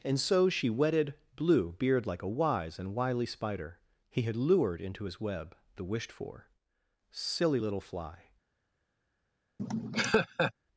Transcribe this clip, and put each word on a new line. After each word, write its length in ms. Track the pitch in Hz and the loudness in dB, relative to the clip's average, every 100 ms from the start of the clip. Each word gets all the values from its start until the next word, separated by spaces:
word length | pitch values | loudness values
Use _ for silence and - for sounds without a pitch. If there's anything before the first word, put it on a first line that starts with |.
And 160 | 139 135 | 0 0
so 300 | - 185 185 | 2 4 4
she 200 | 180 123 | 2 0
wedded 460 | 113 151 160 143 - _ | 2 2 2 0 -4 _
Blue 360 | - 160 147 85 | -2 4 4 4
beard 340 | 85 127 131 | 0 2 2
like 160 | 110 90 | 2 -4
a 60 | 92 | -4
wise 500 | 120 160 110 82 - | 0 2 2 -2 -6
and 160 | 95 | -6
wily 320 | 104 127 123 | -2 -2 -2
spider 540 | 117 - 110 98 78 - _ _ _ | -4 -4 -4 -4 -8 -12 _ _ _
He 140 | - | -2
had 120 | 113 | -2
lured 460 | 110 139 190 110 85 | 0 4 4 4 -2
into 240 | 95 95 | -8 -6
his 160 | 101 - | -8 -6
web 380 | 107 92 78 - _ | -6 -6 -8 -16 _
the 80 | - | -12
wished 280 | 90 113 - | -6 -6 -6
for, 380 | - - - - _ _ _ _ _ _ | -10 -12 -12 -20 _ _ _ _ _ _
silly 480 | - - - 170 135 | -10 -6 0 2 2
little 240 | 107 98 | 0 -4
fly! 500 | - 90 80 87 _ _ _ _ _ _ _ _ _ _ _ _ _ - - - - - - 220 - - 160 _ _ | -6 -8 -8 -14 _ _ _ _ _ _ _ _ _ _ _ _ _ -12 -6 -6 -4 -4 2 2 0 -2 -2 _ _